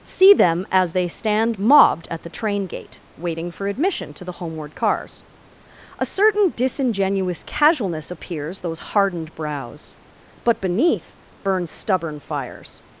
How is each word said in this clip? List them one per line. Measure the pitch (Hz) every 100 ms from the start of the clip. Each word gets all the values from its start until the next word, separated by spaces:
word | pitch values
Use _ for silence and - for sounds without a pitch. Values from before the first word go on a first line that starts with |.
See | - - 381
them | 403 180 165 190
as | 190 180
they | 180 180
stand | - 220 208 226 202
mobbed | 208 294 160 160 -
at | 165
the | 165
train | - 214 202 190
gate, | 90 - - -
waiting | - 170 160 175
for | - 202
admission | 202 359 - 139
to | -
the | 175
homeward | 170 170 160 151
cars. | - 220 160 - - - - - - - - - -
A |
certain | 262 - 427 427 381
disingenuous | 226 254 - 262 190 190 196 185 175
casualness | - - 294 320 196 160 151
appears | 175 - 160 151 190
those | 170 165
hardened | - 208 196 175 156
brows; | - 151 147 123 117 - - - - - -
but | - 226
beneath | 185 180 330 202 - - - -
burn | 196 185 175
stubborn | - - 185 165 151
fires. | - 151 123 90 - - - -